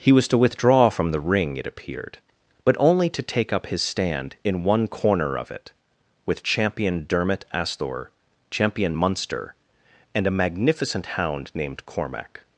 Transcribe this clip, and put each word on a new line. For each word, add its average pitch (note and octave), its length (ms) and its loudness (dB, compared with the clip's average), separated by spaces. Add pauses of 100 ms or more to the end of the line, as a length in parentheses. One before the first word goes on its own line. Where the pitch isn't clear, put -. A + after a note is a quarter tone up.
He C#3 80 6
was C3 180 6
to B2+ 100 4
withdraw B2 500 6
from E2+ 220 0
the D#2 80 0
ring, D#2 380 0
it C2 100 -8
appeared, - 500 -10 (480)
but B2+ 140 4
only F3 320 4
to - 100 -6
take A#2 320 -2
up F#2+ 140 -4
his F2+ 160 -4
stand D2+ 600 -2
in F#2 200 0
one G#2+ 240 2
corner E2+ 500 0
of B1 140 -8
it - 220 -14 (520)
with F2 160 -2
Champion G2+ 680 -2
Dermot F#2 460 0
Asthore, C2+ 560 -6 (400)
Champion G2+ 480 0
Munster, E2 600 -2 (600)
and G#2 100 0
a F#2+ 60 2
magnificent F#2+ 760 -2
hound D2 480 -4
named D2 320 -6
Cormac. - 580 -10 (160)